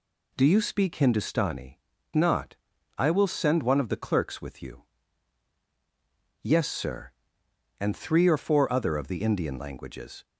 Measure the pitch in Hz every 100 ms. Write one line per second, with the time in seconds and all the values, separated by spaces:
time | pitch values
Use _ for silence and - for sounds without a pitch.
0 | _ _ _ - 139 202 - - 190 -
1 | 131 107 - - 95 67 65 - _ _
2 | _ 151 170 92 - - _ _ _ -
3 | 139 180 202 - 151 165 120 139 117 110
4 | - 147 85 - 69 - 65 58 _ _
5 | _ _ _ _ _ _ _ _ _ _
6 | _ _ _ _ 107 165 151 - 78 58
7 | 58 _ _ _ _ _ _ _ 104 98
8 | - 160 180 151 - 147 139 127 107 76
9 | 71 85 110 98 78 65 71 65 67 62
10 | 60 - _